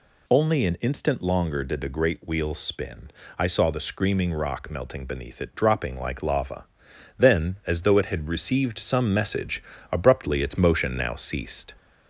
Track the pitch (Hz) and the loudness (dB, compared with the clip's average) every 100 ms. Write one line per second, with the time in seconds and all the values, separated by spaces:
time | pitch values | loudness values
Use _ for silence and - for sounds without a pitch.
0 | _ _ _ 131 156 156 95 85 120 147 | _ _ _ 2 4 2 0 0 -2 0
1 | - 107 90 90 85 71 69 76 71 69 | 0 0 0 0 0 -2 -4 -4 -4 -2
2 | 82 - - 80 76 73 - - 67 55 | -2 -2 -6 -4 -2 -2 -4 -4 -12 -12
3 | - - - - 92 - 82 78 - - | -18 -20 -18 -4 0 2 2 0 -4 -2
4 | 95 98 87 78 73 67 - 73 64 69 | 0 0 0 -2 -4 -6 -8 -10 -8 -10
5 | 65 64 60 - 67 - 110 107 69 64 | -8 -10 -10 -12 -12 0 2 2 -2 -6
6 | 64 65 76 71 64 50 - _ - - | -8 -6 -2 -2 -4 -10 -16 _ -20 -20
7 | - - 127 92 82 95 - 85 101 101 | -20 4 6 6 0 -4 -4 0 4 4
8 | 95 85 76 82 - 131 127 - - 127 | 2 -4 -2 0 2 2 0 -2 0 2
9 | 120 101 104 - - - - - - 85 | 2 2 2 0 -4 -8 -10 -20 -6 4
10 | 123 127 - 71 69 - 87 80 69 64 | 4 4 0 -2 0 4 4 4 -2 -4
11 | 60 58 - 67 53 - - - _ _ | -6 -2 -2 -2 -6 -8 -8 -16 _ _